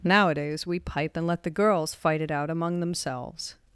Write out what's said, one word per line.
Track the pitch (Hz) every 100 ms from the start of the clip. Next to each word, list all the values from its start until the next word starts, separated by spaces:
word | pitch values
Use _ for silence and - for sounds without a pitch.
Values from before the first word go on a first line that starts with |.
Nowadays | 175 202 190 147 147 156
we | 175 175
pipe | - 143 156
and | 165 170
let | 170
the | 170
girls | 156 214 185 156
fight | - 165 156
it | 156
out | 147 147
among | 165 170 175
themselves. | 170 175 - 127 127 165 - - _